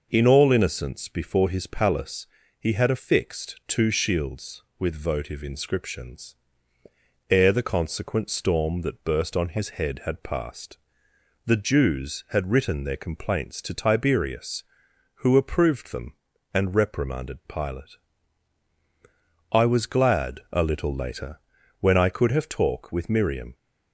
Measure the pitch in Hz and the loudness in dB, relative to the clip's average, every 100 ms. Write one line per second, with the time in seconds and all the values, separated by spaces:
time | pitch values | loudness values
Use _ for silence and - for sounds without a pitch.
0 | _ 113 120 139 143 120 95 - 71 - | _ 4 8 8 8 6 2 0 -6 -8
1 | - - 82 98 95 92 - - 107 73 | -8 -8 -2 2 2 0 -6 0 0 0
2 | - - - _ _ _ 113 107 123 127 | -4 -12 -14 _ _ _ -4 0 0 0
3 | - - - - - - - - 113 113 | 0 0 0 -12 -12 -14 -6 0 0 0
4 | - 85 69 65 - - _ _ 90 76 | 0 -2 -2 -8 -14 -16 _ _ -4 -2
5 | 80 76 73 73 71 69 - 95 - - | -2 -2 -4 -10 -8 -10 -4 -6 -6 -12
6 | 62 - - _ _ _ _ _ - _ | -14 -16 -20 _ _ _ _ _ -20 _
7 | _ _ _ 95 92 104 - 90 80 - | _ _ _ 6 6 4 0 -2 -2 -4
8 | - 113 101 - - 82 78 87 85 - | -4 -4 -2 -2 0 0 0 -2 -4 -4
9 | - 78 80 90 85 98 101 - 76 67 | -2 -2 0 -4 -4 -4 -6 -4 -4 -4
10 | - 80 - 67 57 - - - _ _ | -8 -8 -8 -8 -8 -14 -18 -20 _ _
11 | _ _ _ _ - 110 - 139 117 69 | _ _ _ _ -2 0 2 2 2 0
12 | 69 - - 104 92 123 - 73 69 67 | -6 -12 -4 -4 2 0 0 -4 -4 -6
13 | - 80 - 92 - - - - 113 113 | -8 -8 -4 -4 -4 -12 -10 -4 0 2
14 | 139 123 71 60 - - _ _ _ _ | 2 0 -2 -8 -10 -12 _ _ _ _
15 | _ _ 123 131 135 - 170 135 - 62 | _ _ 4 4 4 2 2 2 -6 -10
16 | 60 _ _ _ _ 95 95 101 107 - | -10 _ _ _ _ -2 2 2 0 -2
17 | 67 64 65 65 - 82 71 65 69 - | -4 -6 -8 -12 -10 -6 -6 -8 -14 -20
18 | _ _ _ _ _ _ _ _ _ _ | _ _ _ _ _ _ _ _ _ _
19 | _ _ _ _ _ 113 117 120 110 127 | _ _ _ _ _ 2 4 2 0 2
20 | 131 90 64 - _ - 80 78 78 67 | 2 2 -2 -8 _ 0 0 0 -2 -4
21 | 64 - 67 71 _ _ _ _ - 92 | -6 -8 -12 -12 _ _ _ _ 4 6
22 | 92 - 120 143 - - 73 62 - 85 | 4 2 2 2 -4 0 0 0 -6 -6
23 | - 110 92 65 58 - _ _ _ | -2 0 0 -4 -10 -18 _ _ _